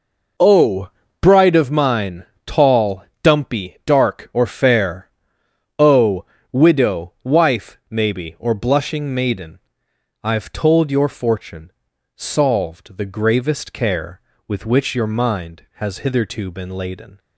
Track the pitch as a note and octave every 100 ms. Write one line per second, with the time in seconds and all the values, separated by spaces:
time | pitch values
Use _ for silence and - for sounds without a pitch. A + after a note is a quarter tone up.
0 | _ _ _ _ F#3+ G3 C3 F#2+ F#2+ _
1 | _ _ F3+ G3 F#3+ E3 C3 D3+ C#3 A#2
2 | G2 F2 - _ - - C#3 B2 G#2 F#2
3 | _ _ D#3+ D3+ C#3 A2 F2+ _ - C#3
4 | A#2+ - - A#2+ A#2+ - C3 A#2 F#2+ F#2
5 | _ _ _ _ _ _ _ - D3+ C3+
6 | A2 F#2 _ _ _ B2+ E3 C#3+ A#2 F2+
7 | F2 _ C3 D3+ D#3+ A#2 - _ _ A2+
8 | G#2+ F#2 E2 - A#2 G#2+ A#2+ C#3+ - D3+
9 | D3 B2+ B2+ G2+ E2 E2 _ _ _ _
10 | _ _ A2 A2 - - D#3 E3 D3+ C#3
11 | C#3+ - A#2 A2 - D#2+ D#2+ _ _ _
12 | _ _ - - C#3+ A2 E2+ E2 - F#2
13 | G2 G2+ G#2+ B2 C3 C#3+ - - A2+ F2
14 | E2 F2+ _ _ - G#2 A2 B2+ - B2+
15 | A2 A2 A#2+ G2+ E2 E2 _ _ G#2 F#2+
16 | C#3 B2+ A2 - F#2+ F2+ F#2 F#2 F#2 F#2+
17 | - G2 _